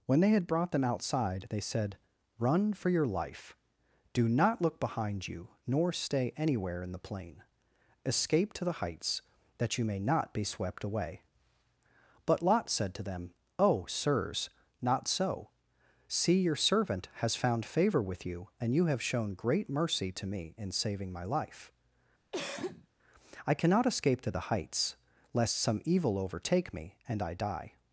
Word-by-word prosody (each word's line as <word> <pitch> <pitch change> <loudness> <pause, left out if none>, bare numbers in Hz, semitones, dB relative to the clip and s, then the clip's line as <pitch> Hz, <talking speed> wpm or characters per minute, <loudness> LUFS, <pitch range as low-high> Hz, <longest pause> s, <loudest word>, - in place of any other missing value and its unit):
When 130 +4 +5
they 195 +4 +7
had 210 -5 +5
brought 165 +1 +1
them 140 -3 +2
outside, 120 -6 -1
they 105 - -2
said, 100 0 -2 0.4
"Run 175 - +3
for 180 -1 -1
your 165 -4 +4
life; 100 -7 -5 0.6
do 120 -2 +4
not 185 - +4
look 160 -1 +1
behind 105 -4 -3
you 85 +1 -11 0.2
nor 160 +8 +2
stay 135 -6 0
anywhere 100 - 0
in 90 0 -8
the - - -8
plain. 90 -3 -11 0.6
Escape 185 +7 +3
to - - -5
the 175 -2 -2
heights, 85 -3 -2 0.4
that 120 +1 0
you 120 - +1
may 100 -3 -2
not 100 - +1
be 105 - -2
swept 95 -1 -4
away!" 105 0 -4 1.0
But - - +4
Lot 215 +6 +4
said 100 -4 +1
to 105 +1 -7
them, 90 -3 -8 0.3
"Oh, - - +5
sirs, - - 0 0.3
not - - +1
so! - - 0 0.6
See, 175 +2 +4
your 170 -5 +2
servant 190 - +3
has 115 -1 +1
found 115 -3 +1
favor 165 - +3
with 95 -3 -6
you, 90 +2 -8
and 120 +2 +1
you 175 +1 +5
have 140 -7 +1
shown 115 -6 -1
great 120 - 0
mercy 140 - 0
to 95 - -7
me 95 -5 -7
in 105 -4 -8
saving 100 0 -2
my 85 0 -9
life. - - -4 1.7
I 145 - +4
cannot 175 - +5
escape 140 - +2
to - - -2
the - - -5
heights, - - 0 0.4
lest 115 -4 +3
some 110 -3 +1
evil 160 - +3
overtake 95 - 0
me, 90 +4 -11
and 110 -5 -3
I 85 -4 -3
die. - - -5
115 Hz, 165 wpm, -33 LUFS, 95-165 Hz, 1.7 s, they